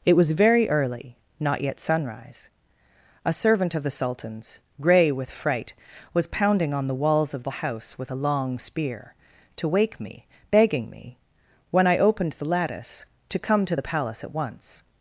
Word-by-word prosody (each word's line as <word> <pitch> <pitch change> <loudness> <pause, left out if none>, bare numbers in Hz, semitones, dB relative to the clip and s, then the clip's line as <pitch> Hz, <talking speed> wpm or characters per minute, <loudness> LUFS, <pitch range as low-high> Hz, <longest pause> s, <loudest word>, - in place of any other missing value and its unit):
It 175 -1 +6
was 170 -3 +6
very 225 +7 +6
early, 125 -4 -2 0.2
not 145 -4 -1
yet 140 -1 -4
sunrise. 155 -9 -3 0.7
A 165 - +1
servant 185 -1 +3
of 155 - -3
the 145 - -2
Sultan's, 115 -4 -5 0.2
gray 170 0 +6
with 130 -2 -5
fright, - - -3 0.4
was 170 -1 +2
pounding 200 -4 +1
on 140 -1 -2
the 135 - -2
walls 150 +1 +2
of 130 - -9
the 135 +1 -6
house 115 +1 -3
with 130 - -8
a 130 - -6
long 135 -2 -1
spear 125 -3 -5 0.4
to - - -2
wake 205 +7 +1
me, - - -12 0.3
begging 210 - +4
me, 120 0 -17 0.5
when 185 +1 +4
I 180 -1 +5
opened 195 -6 +2
the 145 - -7
lattice, 175 +1 -3 0.2
to - - -1
come 210 -3 +2
to 175 -2 -1
the - - -1
palace 140 -9 -3
at - - -11
once. 150 -7 -5
150 Hz, 175 wpm, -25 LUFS, 130-175 Hz, 0.7 s, It